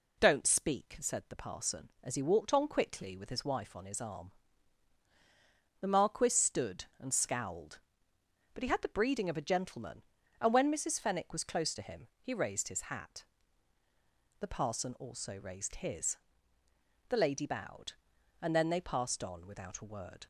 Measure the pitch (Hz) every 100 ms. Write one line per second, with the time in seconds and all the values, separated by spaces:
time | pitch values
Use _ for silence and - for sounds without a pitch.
0 | _ _ 208 139 - - - 123 - -
1 | - 107 - - - - - 80 - _
2 | - 139 135 208 196 277 294 - - -
3 | 95 92 101 127 143 127 98 90 95 104
4 | 113 90 92 - _ _ _ _ _ _
5 | _ _ _ _ _ _ _ _ 196 196
6 | 208 - 240 - - - 117 92 - _
7 | 131 - - 123 104 85 78 - _ _
8 | _ _ _ _ _ - 247 311 - -
9 | 240 269 185 156 143 185 185 - 95 58
10 | _ _ _ _ 233 247 285 302 330 -
11 | 220 180 - 156 - 175 160 - - 82
12 | - _ - 240 123 98 - - - 123
13 | 78 - - _ _ _ _ _ _ _
14 | _ _ _ _ 196 - 131 - 127 123
15 | 127 117 - 98 98 95 - - 175 160
16 | - - _ _ _ _ _ _ _ _
17 | _ 240 156 135 147 120 - - - -
18 | _ _ _ _ 170 160 165 175 - 135
19 | 123 - 95 87 92 101 92 - 107 104
20 | 90 -